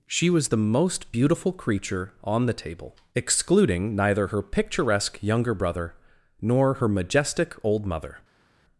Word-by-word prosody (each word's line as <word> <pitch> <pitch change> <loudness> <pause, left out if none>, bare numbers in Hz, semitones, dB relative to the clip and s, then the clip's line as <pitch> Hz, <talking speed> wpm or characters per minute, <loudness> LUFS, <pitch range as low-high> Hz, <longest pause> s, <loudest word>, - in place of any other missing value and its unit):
She 170 - +2
was 165 -7 +3
the 115 - 0
most 120 +14 +1
beautiful 165 +10 +1
creature 100 - -4
on 115 +4 0
the 115 - +1
table, 80 -3 -12 0.2
excluding 115 - +3
neither 100 -1 +2
her 100 +1 -2
picturesque 110 - -1
younger 115 +2 0
brother 85 -2 -4 0.5
nor 130 +5 +3
her 120 -3 0
majestic 145 - 0
old 105 0 0
mother. 80 -5 -7
110 Hz, 135 wpm, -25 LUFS, 100-145 Hz, 0.5 s, was